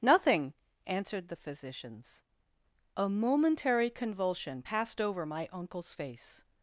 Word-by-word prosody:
"Nothing," 250 - +7 0.3
answered 190 -1 -3
the 170 - -7
physicians. 130 -6 -11 0.7
A 200 +1 +1
momentary 250 +2 +4
convulsion 185 - -3
passed 220 - -2
over 200 -5 0
my 155 +2 -5
uncle's 180 -1 -8
face. 125 -4 -10
190 Hz, 110 wpm, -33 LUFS, 155-230 Hz, 0.7 s, Nothing